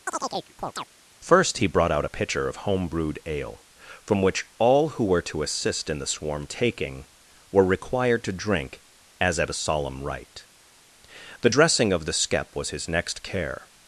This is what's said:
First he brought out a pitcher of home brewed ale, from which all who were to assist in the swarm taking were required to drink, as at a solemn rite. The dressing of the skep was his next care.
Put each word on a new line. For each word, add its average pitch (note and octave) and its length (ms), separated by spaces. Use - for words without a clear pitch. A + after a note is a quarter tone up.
First - 360
he G2+ 80
brought E2 260
out D2 120
a - 140
pitcher C#2 320
of - 80
home F#2+ 320
brewed D#2 380
ale, C2+ 360
from G2 200
which F#2+ 240
all C#3 320
who C3+ 160
were F2+ 160
to D#2 220
assist - 480
in D2+ 80
the C2+ 80
swarm D2 400
taking D2 580
were G2 140
required A#2 600
to G#2 80
drink, F2 480
as F2+ 180
at D2+ 120
a - 100
solemn C#2 420
rite. - 440
The A#2+ 80
dressing B2+ 440
of D#2+ 120
the D#2+ 80
skep - 420
was C#2+ 160
his D2+ 160
next - 380
care. - 440